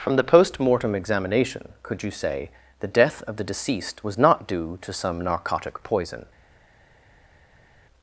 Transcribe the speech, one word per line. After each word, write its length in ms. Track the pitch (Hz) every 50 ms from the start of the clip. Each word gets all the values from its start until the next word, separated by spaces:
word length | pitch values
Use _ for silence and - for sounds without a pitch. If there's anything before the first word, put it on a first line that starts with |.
From 140 | - - 135
the 80 | 135 127
post 360 | - - 170 190 - - -
mortem 360 | 135 127 123 120 - 113 101
examination 680 | 98 90 104 107 98 95 92 104 123 127 - - - - - - _ -
could 180 | - 110 95
you 80 | - 104
say 400 | - - - 82 69 67 71 - _ - _ _ _ _
the 80 | -
death 340 | 98 - 120 120 151 - - -
of 100 | - 107
the 60 | 107 104
deceased 600 | 101 98 - - - 127 92 - - - -
was 160 | - 107 95
not 300 | 110 135 160 165 - -
due 320 | - 101 85 82 80 87 92
to 100 | - -
some 280 | 92 - - 95 85 85
narcotic 640 | 90 90 85 82 - - 90 78 - - - -
poison? 420 | _ - 113 98 87 - - 57 - - _ _ _ _ _ _ _ _ _ _ _ _ _ _ _ _ _ _ _ _ _ _ _ _ _ _ _ _ _ - _ _ _ _